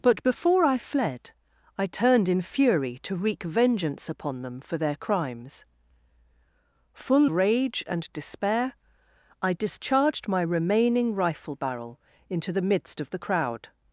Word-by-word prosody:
But 245 -1 +3
before 345 +8 +3
I 270 -4 +4
fled 235 - -3 0.5
I 195 - 0
turned 220 +1 +3
in 185 0 +2
fury 170 - +1
to 195 - -5
wreak 210 +2 -2
vengeance 175 - +1
upon 145 -5 -6
them 125 0 -9
for 165 +4 -5
their 150 -2 -1
crimes. 135 - -4 1.3
Full 280 +2 +3
rage 225 +8 +2
and 170 -2 -5
despair, 215 - -2 0.7
I 185 -1 +1
discharged 265 - +1
my 185 -2 +1
remaining 220 +8 +2
rifle 170 -6 -2
barrel 120 -3 -6 0.3
into 180 -1 -3
the 195 +1 -1
midst 190 -5 0
of 150 - -6
the 185 - -4
crowd. 160 - -3
185 Hz, 140 wpm, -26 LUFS, 155-240 Hz, 1.3 s, I